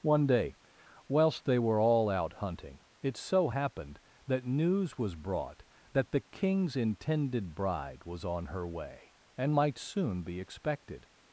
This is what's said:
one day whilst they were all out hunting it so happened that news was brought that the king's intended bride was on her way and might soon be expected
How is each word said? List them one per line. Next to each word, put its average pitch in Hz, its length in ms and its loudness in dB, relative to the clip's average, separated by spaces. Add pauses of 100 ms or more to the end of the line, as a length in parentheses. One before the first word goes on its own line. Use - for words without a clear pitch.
one 151 260 4
day 110 300 2 (500)
whilst 156 380 2
they 127 140 4
were 113 200 4
all 113 300 6
out 90 240 0
hunting 85 460 -8 (220)
it 139 160 -4
so 185 320 2
happened 117 520 -4 (280)
that 131 180 0
news 160 540 0
was 101 160 -2
brought 80 480 -6 (300)
that 135 200 0
the 143 80 2
king's 190 560 0
intended 120 800 0
bride 76 500 -4
was 87 200 -8
on 87 220 -2
her 87 200 -6
way 80 460 -10 (240)
and 143 160 0
might 147 260 2
soon 104 440 -2
be 87 180 -6
expected 95 680 -8 (260)